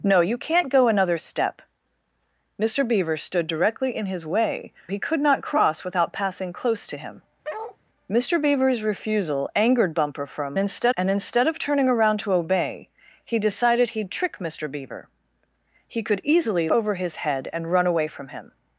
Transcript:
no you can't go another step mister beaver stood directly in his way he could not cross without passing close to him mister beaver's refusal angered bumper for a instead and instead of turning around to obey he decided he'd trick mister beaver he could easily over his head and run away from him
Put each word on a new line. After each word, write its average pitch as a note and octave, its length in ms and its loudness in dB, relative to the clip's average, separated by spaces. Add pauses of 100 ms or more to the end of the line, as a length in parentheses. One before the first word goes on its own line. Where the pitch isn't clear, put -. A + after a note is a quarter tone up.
no G3 180 4
you G3 180 0
can't E4 320 0
go B3+ 160 6
another F#3+ 280 2
step - 460 -2 (960)
mister A3+ 260 0
beaver F#3 340 0
stood E3+ 280 -2
directly G3 500 -2
in G#3 120 -4
his F3+ 180 -6
way E3 480 -2 (120)
he G3+ 140 -6
could D#4 200 -2
not C#4 220 2
cross F3+ 420 0
without F3+ 300 0
passing F#3 380 -4
close A3+ 340 -2
to C#3+ 120 -6
him A2 260 -12 (840)
mister B3 320 2
beaver's C4 440 2
refusal G3 720 0
angered A3 400 4
bumper D3 320 0
for C#3+ 200 -6
a C#3 120 -4
instead G3+ 380 0
and F#3 140 0
instead G3+ 360 0
of D#4 120 0
turning C#4 320 0
around A3 300 2
to G#3 120 -2
obey D#3+ 560 0 (340)
he - 160 -2
decided A#3 520 2
he'd G#3+ 200 -6
trick - 300 -2
mister D#3 300 -6
beaver C3+ 400 -10 (760)
he A#3 160 -6
could G3+ 220 0
easily A3+ 480 4
over G#3+ 240 2
his F3 220 -4
head C#3 360 -2
and E3 180 -4
run F3+ 140 4
away E3 220 2
from C#3 220 -12
him A2+ 220 -14 (280)